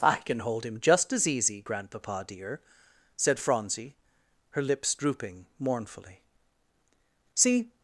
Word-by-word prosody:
"I - - +6
can - - -4
hold 115 0 -4
him 110 -2 -8
just 175 - +5
as 235 -8 +4
easy, 110 -8 +2
Grandpapa 100 -1 -8
dear," 95 -1 -10 0.5
said - - +3
Phronsie, 110 +6 -2 0.6
her 145 - -2
lips 140 0 +1
drooping 105 -11 -5
mournfully. 110 -7 -6 1.1
"See." 245 -2 +5
115 Hz, 120 wpm, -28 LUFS, 100-145 Hz, 1.1 s, I